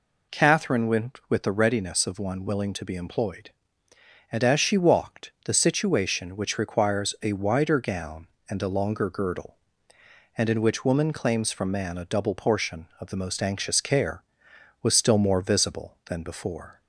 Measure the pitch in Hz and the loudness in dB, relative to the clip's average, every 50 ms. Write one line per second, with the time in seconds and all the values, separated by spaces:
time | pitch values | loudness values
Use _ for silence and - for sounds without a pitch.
0 | _ _ _ _ _ _ - - 160 147 156 160 - - 139 117 113 113 113 110 | _ _ _ _ _ _ 0 4 6 6 6 4 2 -2 0 0 2 2 0 0
1 | 110 127 _ - _ _ 123 107 - 110 98 104 110 117 123 113 95 87 78 - | 0 -4 _ -18 _ _ -2 0 0 -2 2 2 2 2 2 0 -4 -4 -2 -2
2 | - 98 92 - 101 92 92 92 95 104 101 101 101 101 95 - 101 - 95 90 | -2 -2 -4 -6 -6 -6 -6 -6 -4 -4 -2 -2 -2 -4 -6 -8 -8 -8 -8 -8
3 | 87 85 - - 117 98 85 - - - _ _ _ _ _ _ _ _ _ _ | -8 -6 -2 -2 -2 -2 -4 -10 -18 -20 _ _ _ _ _ _ _ _ _ _
4 | _ - - - _ _ - 113 123 120 143 151 - - 208 196 175 165 123 85 | _ -20 -20 -20 _ _ -2 2 4 4 4 4 2 2 2 4 6 6 6 6
5 | - - _ - - - _ _ _ - 113 - - 175 - - - 202 165 110 | 2 -4 _ -20 -20 -20 _ _ _ -2 0 4 2 2 2 2 0 0 2 2
6 | 95 90 - - 95 87 95 104 101 - - - 107 - - 117 104 101 101 101 | 2 0 -2 -4 -6 -8 -6 -6 -4 -4 -2 -4 -4 0 2 2 2 2 2 0
7 | 101 - - _ - 107 101 95 98 101 113 135 151 156 160 131 - - 98 87 | -2 -4 -6 _ -2 -2 -2 0 0 0 2 2 2 2 0 0 0 -2 -4 -4
8 | 82 76 80 80 85 _ _ _ _ - 104 92 104 95 95 98 101 104 107 - | -6 -10 -12 -14 -16 _ _ _ _ -8 -4 -2 -2 -2 0 0 0 -2 0 -2
9 | 110 92 - - 98 90 85 - - - _ _ _ _ _ _ _ _ _ _ | -2 -2 -2 -2 -2 -2 -2 -6 -8 -14 _ _ _ _ _ _ _ _ _ _
10 | - - - - _ _ _ - 113 110 110 110 110 113 107 - - 135 131 143 | -20 -20 -20 -20 _ _ _ -2 0 2 2 4 4 2 2 2 2 2 2 4
11 | 151 156 147 - - 123 117 113 110 - - - - 95 95 101 95 87 87 90 | 2 0 -2 -2 -2 0 0 0 -2 -4 -4 -4 -4 -2 -2 -2 -4 -4 -6 -8
12 | 87 - - 104 101 113 92 - - 123 107 101 - - - 82 80 _ _ _ | -6 -2 -2 -2 0 -2 -4 -2 0 0 0 0 0 -6 -8 -12 -16 _ _ _
13 | 92 - - 95 92 90 - - 107 98 98 - - - - - - - 139 143 | -12 -8 -6 -6 -6 -6 -4 -4 -4 -4 -4 -4 -4 -2 -2 -2 0 2 0 2
14 | 107 78 - - _ _ _ _ _ - - - - - _ _ - 117 - - | 2 -2 -4 -8 _ _ _ _ _ -20 -20 -20 -20 -20 _ _ 0 2 2 4
15 | - - 110 104 101 98 95 92 92 - 104 92 - 92 76 80 80 87 _ _ | 6 6 6 6 6 4 2 2 2 2 2 2 2 -2 -4 -10 -14 -14 _ _
16 | _ - 90 82 82 87 85 - - 101 85 78 - - - _ _ | _ -8 -8 -6 -6 -10 -12 -8 -8 -8 -8 -8 -14 -16 -20 _ _